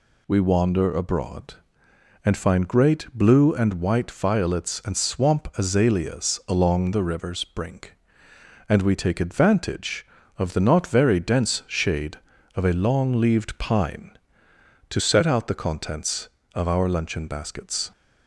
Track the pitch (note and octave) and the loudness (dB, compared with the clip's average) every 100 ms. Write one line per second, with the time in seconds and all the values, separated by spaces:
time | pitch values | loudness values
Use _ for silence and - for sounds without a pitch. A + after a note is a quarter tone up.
0 | _ _ - G2+ F#2 F2+ F2+ F2+ F#2+ D#2 | _ _ 0 2 4 2 2 2 0 0
1 | F2+ F2 B1 C2 - - _ _ _ _ | -2 -4 -4 -12 -16 -20 _ _ _ _
2 | _ _ G#2+ G2 G2+ F#2 F2+ A#2+ C#3+ D#3 | _ _ -2 0 2 2 2 2 4 0
3 | - A2+ G#2 C3+ D3 - A2+ F2+ F2+ A#2 | -6 2 6 6 6 2 -2 0 -2 -2
4 | - - F#2+ G#2 F2 F2 - - - F2+ | -4 -4 -2 0 0 -2 -4 -10 -8 -6
5 | - - C#3 D#3 - - F#2+ G2 A#2 G2 | -6 0 0 0 -4 -4 0 2 2 2
6 | D#2 - - - - F2+ F2 F2+ F2+ G#2 | -2 -6 -6 -6 -2 2 2 2 0 -2
7 | F2 E2 F2+ F2 - - E2+ - - _ | -2 -4 -8 -8 -10 -8 -10 -12 -20 _
8 | _ _ - - - - - G#2 F#2+ F#2+ | _ _ -20 -20 -20 -20 0 2 2 0
9 | F#2+ F2 F2 - F3 G3+ - - - - | -2 -2 -4 2 4 4 -2 -8 -10 -12
10 | - _ _ - F2+ F#2+ G2+ F3 - A#2 | -16 _ _ -6 -2 2 4 4 4 2
11 | C#3+ F2+ F2 B2 A2 - - - - D2 | 4 2 2 0 0 -6 -8 -4 -2 -2
12 | D2+ - _ _ _ - F#2 F2 G#2 C3+ | -6 -12 _ _ _ -2 0 2 2 0
13 | C3 B2 A#2 A2+ G#2+ - - A2 E2 - | 0 2 2 2 -2 -10 -2 0 0 -6
14 | - _ _ _ _ _ _ _ _ - | -18 _ _ _ _ _ _ _ _ -4
15 | - G#2+ B2 A#2+ - F#2+ F#2 D#2 - D2+ | 2 2 2 0 -2 -4 -4 -6 -8 -8
16 | - - - _ _ - E2+ F2 F#2 F2 | -6 -8 -12 _ _ -6 -2 0 0 -2
17 | D#2+ - D#2+ D2 D2 - - - - _ | -4 -8 -8 -10 -10 -14 -10 -8 -8 _
18 | _ _ | _ _